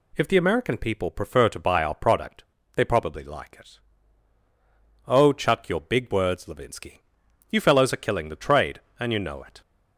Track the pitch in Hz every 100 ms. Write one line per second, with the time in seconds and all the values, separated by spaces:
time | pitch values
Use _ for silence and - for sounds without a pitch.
0 | _ - 151 190 175 240 - 117 117 107
1 | 87 - 101 127 110 87 92 87 78 -
2 | 120 101 - - _ _ _ - 127 120
3 | 82 76 69 73 - - - - _ _
4 | _ _ _ _ _ _ _ _ _ _
5 | - 127 147 139 - 117 - 85 - 123
6 | 123 98 92 90 - 78 64 - - -
7 | _ _ _ _ _ 220 - 139 127 -
8 | - 98 78 78 - 143 82 - _ _
9 | 120 110 85 69 64 - _ _ _